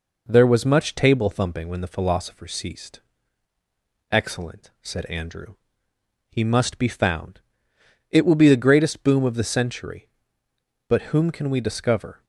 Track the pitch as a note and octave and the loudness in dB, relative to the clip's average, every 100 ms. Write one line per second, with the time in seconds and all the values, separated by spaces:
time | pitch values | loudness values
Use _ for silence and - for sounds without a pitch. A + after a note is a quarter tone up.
0 | _ _ - A#2 B2 A#2+ C3+ C#3 - - | _ _ 2 4 6 4 2 0 0 0
1 | C3+ C3+ G2+ - F#2 E2 E2 F2+ F2+ - | 2 2 0 -2 -4 -4 -8 -8 -8 -4
2 | F#2 F2 - _ E2+ - F#2+ E2+ - - | -2 -2 -4 _ -14 -10 -10 -12 -20 -20
3 | _ _ _ _ _ _ _ _ _ _ | _ _ _ _ _ _ _ _ _ _
4 | _ A2 - - E2 - _ _ - F#2+ | _ -2 -2 -12 -12 -16 _ _ -12 -12
5 | - E2 E2 F2+ F2 - _ _ _ _ | -8 -10 -10 -14 -18 -20 _ _ _ _
6 | _ _ _ - A2+ A#2+ B2+ - B2 - | _ _ _ -4 0 0 -2 -4 -4 -2
7 | G2+ D#2+ E2+ - _ _ _ _ _ _ | -2 -2 -12 -20 _ _ _ _ _ _
8 | _ D#3 D#3+ D#3 D3+ C3 B2 D3 D#3 - | _ 2 2 6 6 6 4 4 2 -2
9 | C#3 C3+ C3 A#2 A2 C3 B2 - - - | 0 2 0 -2 -4 -2 -4 -6 -14 -16
10 | _ _ _ _ _ _ _ _ _ A#2 | _ _ _ _ _ _ _ _ _ 0
11 | - D3+ E3 - D3 C3 A2+ - - A2 | 2 0 0 -2 -4 -2 -4 -4 0 0
12 | E2+ - | -2 -18